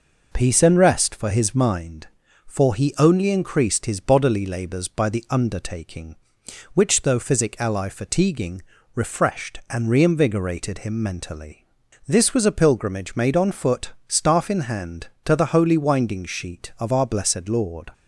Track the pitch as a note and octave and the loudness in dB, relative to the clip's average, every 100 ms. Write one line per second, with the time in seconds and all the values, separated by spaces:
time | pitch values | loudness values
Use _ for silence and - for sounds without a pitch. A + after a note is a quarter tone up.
0 | _ _ _ - B2+ A#2 E3+ F3+ F3+ - | _ _ _ 0 2 6 6 6 6 4
1 | - - A2 G#2+ G#2+ B2+ B2 F2+ E2 D#2+ | -4 -4 -2 0 0 2 0 0 -6 -16
2 | - _ _ _ - - C3+ G#2 C#3+ - | -20 _ _ _ -12 0 2 2 -2 4
3 | D#3 F#3 G3 G3 F3+ D#3+ A2 - - G2 | 4 4 2 -2 -2 0 0 0 -4 -6
4 | - C3+ C3+ G#2 F#2+ F2+ F2+ F#2 F#2 - | 2 4 4 0 -2 -6 -8 -8 -8 -2
5 | G#2+ A2+ - C3 A#2 F#2 - F2 D#2 - | -2 -2 -2 -2 0 -4 -8 -10 -12 -16
6 | D#2+ - _ _ - - - E3 G#3+ - | -16 -20 _ _ -20 -20 -2 0 2 2
7 | C#3+ A#2+ - C3 A2 - A#2 G#2 G2 - | 0 -2 0 0 0 -4 -4 -2 -6 -10
8 | G2+ - G3 C3+ F2 F#2 - _ _ - | -4 0 0 0 -8 -10 -16 _ _ -6
9 | A2+ - C#3+ - - - - B2 A2+ B2+ | -6 0 -2 -2 -14 -16 -8 -4 2 4
10 | E3+ D#3+ C#3 G2+ F2+ F2 - F#2 A2 A2+ | 4 4 2 0 -4 -6 -8 -8 -6 -4
11 | G#2+ F2+ - D#2 D#2 - _ _ _ _ | -4 -6 -10 -12 -14 -20 _ _ _ _
12 | - F#3+ - C4 G#3 - D#3+ B2 G#2+ F#2+ | 0 2 2 0 0 4 4 4 -2 -6
13 | F2+ A2+ B2 E3 G3 - C3+ B2 - - | -8 -2 0 2 0 -2 -2 -2 -6 -16
14 | _ - D#3 E3 - G3+ A#2+ G#2+ F2 E2+ | _ 0 2 2 0 -4 -2 -6 -6 -12
15 | - _ - D3+ D#3+ D#3+ E3 E3 D3 C3+ | -14 _ 0 2 4 4 4 2 2 2
16 | A#2 F#2+ F2 - F#2 F2 - - A2+ C3 | 0 -4 -8 -10 -10 -12 -16 -10 -2 0
17 | C3 G#2 F#2 F#2 F2 A#2 F#2+ E2 D#2 _ | 0 -2 -2 -4 -2 -2 -2 -8 -14 _